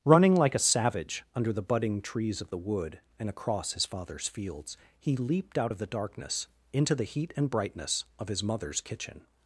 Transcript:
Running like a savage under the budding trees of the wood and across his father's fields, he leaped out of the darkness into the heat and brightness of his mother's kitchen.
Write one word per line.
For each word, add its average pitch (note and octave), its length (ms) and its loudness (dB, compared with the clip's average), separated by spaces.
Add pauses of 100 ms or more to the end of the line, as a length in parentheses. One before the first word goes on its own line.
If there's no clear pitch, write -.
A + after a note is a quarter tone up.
Running F#3 320 10
like D3 200 6
a B2+ 40 2
savage A2 640 2 (120)
under A2+ 180 0
the G#2+ 80 -2
budding G#2+ 400 0
trees A2 400 -4
of F#2+ 120 -8
the F#2 60 -4
wood F2 440 -4 (180)
and G#2+ 100 -4
across - 440 -4
his - 120 -4
father's - 440 -8
fields, F2 480 -8 (200)
he C#3 200 -2
leaped D3+ 420 -2
out A2+ 140 0
of G2+ 80 -6
the G#2+ 80 -4
darkness - 600 -6 (220)
into C#3+ 240 2
the A#2+ 100 0
heat D3+ 300 -4
and C#3+ 140 0
brightness G2+ 560 -4 (140)
of F#2+ 100 -6
his G2+ 140 -2
mother's G2+ 400 -4
kitchen. - 400 -12 (220)